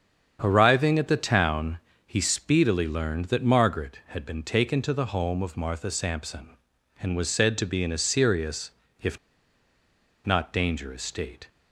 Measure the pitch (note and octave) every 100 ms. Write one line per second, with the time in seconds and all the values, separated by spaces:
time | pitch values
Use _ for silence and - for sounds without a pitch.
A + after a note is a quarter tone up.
0 | _ _ _ - G#2 G2+ A2+ C3 D3+ D#3
1 | D3 D#3 - G#2+ E2 D#2 D#2+ E2+ _ _
2 | _ G2+ - - - D#3 C#3 F2+ E2 D#2+
3 | D#2+ D#2+ F#2 B2 B2 B2+ A2+ - C#2+ -
4 | - F2 - D#2+ D2+ - A#2+ C#3+ B2+ C3+
5 | A#2 G2 F2 F2+ F#2+ E2+ E2 E2 G2+ -
6 | F2+ D#2+ - D2+ D2+ - _ _ _ _
7 | F#2+ F2 E2+ - A2 A2 F#2+ F#2 F2 E2
8 | - C3+ B2+ F2 D#2 D2+ - _ _ _
9 | F#2 - _ _ _ _ _ _ _ _
10 | _ _ G2 F#2 - F#2 F2 D#2 C2+ B1+
11 | - - C2+ - - _ _